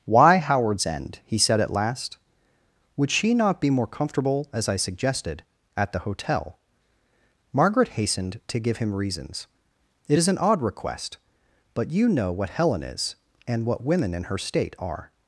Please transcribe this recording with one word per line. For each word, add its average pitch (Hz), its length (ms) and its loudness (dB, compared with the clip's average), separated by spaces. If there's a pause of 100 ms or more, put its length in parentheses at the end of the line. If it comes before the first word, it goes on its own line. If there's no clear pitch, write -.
"Why 143 320 8
Howards 127 480 0
End?" 71 400 -6
he 113 120 -4
said 107 220 2
at 107 120 0
last. 107 460 -4 (800)
"Would 143 140 0
she 226 220 2
not 214 280 2
be 147 80 2
more 127 180 2
comfortable, 143 640 -2
as 113 160 -2
I 101 80 0
suggested, 95 680 -4 (340)
at 101 140 0
the 92 80 -4
hotel?" - 580 -6 (960)
Margaret 208 360 4
hastened 98 580 -4
to - 120 -4
give 113 180 0
him 107 180 -2
reasons. 95 520 -6 (600)
"It 147 120 4
is 170 100 2
an 196 100 2
odd 190 240 2
request, - 560 -6 (580)
but 117 140 -2
you 202 180 2
know 120 240 2
what 92 200 -4
Helen 131 320 0
is - 320 -8 (320)
and 117 180 -2
what 117 180 -2
women 135 300 0
in 87 120 -4
her 95 120 -4
state - 420 -4
are." - 320 -8 (160)